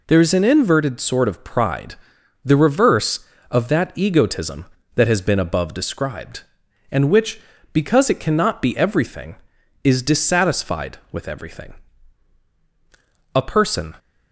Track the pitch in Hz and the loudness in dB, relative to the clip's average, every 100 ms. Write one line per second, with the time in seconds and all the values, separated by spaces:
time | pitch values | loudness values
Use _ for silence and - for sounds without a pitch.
0 | - 165 165 185 208 302 220 156 147 120 | 4 4 4 2 4 4 4 2 0 -6
1 | - 127 117 90 - - 107 62 - - | -4 0 0 -2 -6 -2 0 -2 -10 -18
2 | _ _ _ _ 127 139 156 147 233 113 | _ _ _ _ 2 4 4 4 2 2
3 | - - - _ _ 123 117 151 180 - | 0 -8 -12 _ _ -4 0 -2 -2 -2
4 | 202 160 104 - 78 71 - _ _ - | 0 2 0 -2 -8 -10 -16 _ _ 0
5 | 113 107 92 101 87 92 85 90 - - | 2 2 0 0 0 -2 -4 -6 -10 -6
6 | 135 98 58 - _ _ _ _ _ 139 | -8 -8 -14 -18 _ _ _ _ _ 0
7 | 139 208 220 - _ _ _ 151 143 247 | 4 2 2 -14 _ _ _ -4 2 2
8 | 269 - - 156 202 - 127 - 185 202 | 2 -2 0 0 0 0 -4 0 0 0
9 | 117 - 65 - _ _ _ _ 139 127 | -4 -8 -16 -18 _ _ _ _ 0 0
10 | 127 151 - 180 180 - - 82 67 - | 0 -2 0 0 0 -2 -6 -8 -8 -14
11 | _ 85 - 76 80 - - - _ _ | _ -12 -10 -12 -12 -16 -20 -20 _ _
12 | - _ _ _ _ _ _ _ _ _ | -20 _ _ _ _ _ _ _ _ _
13 | _ _ _ 131 - 214 208 - 82 - | _ _ _ -4 0 0 0 -4 -10 -16
14 | _ _ _ | _ _ _